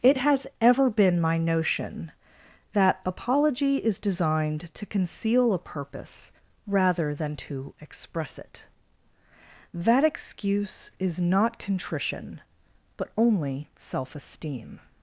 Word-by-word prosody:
It 265 +3 +7
has 275 0 +2
ever 250 +3 +6
been 190 -6 +4
my 165 0 +2
notion 165 0 -1 0.6
that 190 -2 +4
apology 275 +7 +2
is 225 -7 0
designed 155 -4 0
to 210 - -8
conceal 220 +5 +2
a 180 - 0
purpose 140 -4 -9 0.3
rather 180 -6 +2
than 150 0 -4
to 140 -2 -8
express 155 0 -7
it; - - -14 1.1
that 230 - +4
excuse 205 - -1
is 180 -2 -1
not 195 +6 +2
contrition 195 -2 -3 0.6
but - - -5
only 150 - +1
self 130 +3 -6
esteem. 140 -3 -6
185 Hz, 110 wpm, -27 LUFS, 160-230 Hz, 1.1 s, It